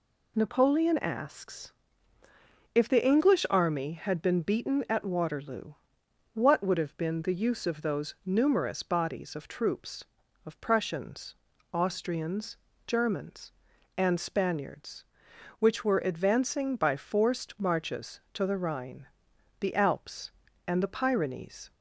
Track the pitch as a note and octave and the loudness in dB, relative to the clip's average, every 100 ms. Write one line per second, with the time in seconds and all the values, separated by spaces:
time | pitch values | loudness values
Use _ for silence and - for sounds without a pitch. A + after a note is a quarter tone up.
0 | _ _ _ A3 G#3+ - C4+ D4 E4 D#4+ | _ _ _ -2 0 4 4 6 4 2
1 | - B2 C#3+ - - - - _ _ _ | 0 -4 -8 -14 -16 -16 -18 _ _ _
2 | _ _ - - - _ _ A#3 - B3+ | _ _ -20 -20 -20 _ _ 2 4 4
3 | C4 D4 F#4 F#4+ - F#3+ E3+ D3 C#3 E3 | 6 6 6 4 4 2 2 0 -4 -6
4 | - F3 F#3 F3+ D#3+ A3 B3 C#4 - A3 | -2 0 2 2 2 -2 0 -2 0 -2
5 | G3 F3 E3 D3 D3 B2+ - - _ _ | 0 -2 0 -4 -6 -10 -10 -18 _ _
6 | _ _ _ A3 B3 D4+ F#3+ E3+ D3 - | _ _ _ 2 4 4 2 0 0 -2
7 | E3 E3 D#3+ F3+ A3+ A#3 F3 D3+ D3+ D3 | -2 -2 -2 0 -2 0 -4 -4 -4 -4
8 | D3 - F#3 G3 C#4 A3+ B2 - - F3 | -6 -8 -2 2 4 2 0 -6 -2 0
9 | E3 - C#3 D3+ - - A3 C#3 - - | 0 -6 -10 -12 -12 -2 -2 -2 -8 -16
10 | - _ _ _ D#3 - - A3+ - D3+ | -18 _ _ _ -18 -12 0 0 0 -8
11 | - - - - _ _ _ E3+ F3+ - | -8 -14 -16 -20 _ _ _ -2 -2 -2
12 | - E3 D#3+ G3 - - _ _ - A#3 | -4 -4 -2 -4 -6 -16 _ _ -4 0
13 | A#3+ E3 D#3+ - - _ _ _ _ - | 0 -2 -6 -16 -20 _ _ _ _ -2
14 | F#3 F3+ - G#3 F#3 D#3+ C3+ - - - | 0 0 0 0 0 -2 -6 -12 -18 -18
15 | - _ _ - - - A3 - A3 G3 | -20 _ _ -20 -20 2 2 4 2 2
16 | F#3+ E3 F#3+ A#3 B3+ D4 C4+ B3+ D#3 C#3 | 2 0 2 2 0 -4 -4 0 0 0
17 | - G#3 A3+ B3+ - - F#3 E3 - B2+ | -2 2 2 0 -8 -4 0 0 -2 -8
18 | - - _ - F#3+ G3 F3 C#3+ B2+ B2+ | -8 -18 _ -4 -2 0 -2 -4 -8 -14
19 | C3 _ _ _ _ _ G3 - G3 - | -20 _ _ _ _ _ -2 2 2 2
20 | - - - _ _ _ - F3+ F#3+ - | -4 -16 -16 _ _ _ -2 0 -2 0
21 | C4 B3 D3 A#2+ - - - _ | 0 2 0 -4 -12 -16 -20 _